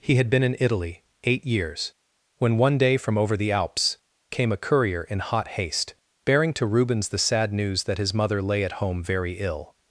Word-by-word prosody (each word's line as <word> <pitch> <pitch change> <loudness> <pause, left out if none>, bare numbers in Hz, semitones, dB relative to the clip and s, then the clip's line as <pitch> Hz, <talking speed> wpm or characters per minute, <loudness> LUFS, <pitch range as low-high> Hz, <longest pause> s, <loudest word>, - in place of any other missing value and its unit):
He 145 - +3
had 125 -3 +3
been 130 - +5
in 125 0 +1
Italy 90 -9 -1 0.2
eight 125 +1 +2
years, 100 - -2 0.5
when 115 -2 +3
one 135 +3 +4
day 130 0 +5
from 110 -4 -1
over 105 +1 +1
the 105 +1 -1
Alps 100 -2 +1 0.3
came 120 -3 0
a 100 - -1
courier 100 - +1
in 100 +2 -6
hot - - -2
haste - - -2 0.3
bearing 150 +4 +4
to 125 - -1
Rubens 115 -2 +1
the 100 - -4
sad 110 -1 +2
news 100 -3 -1
that 100 - -3
his 100 -2 -1
mother 105 -2 0
lay 100 +1 0
at 95 - -3
home 90 -3 -4
very 90 0 -2
ill. - - -6
105 Hz, 205 wpm, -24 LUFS, 95-125 Hz, 0.5 s, been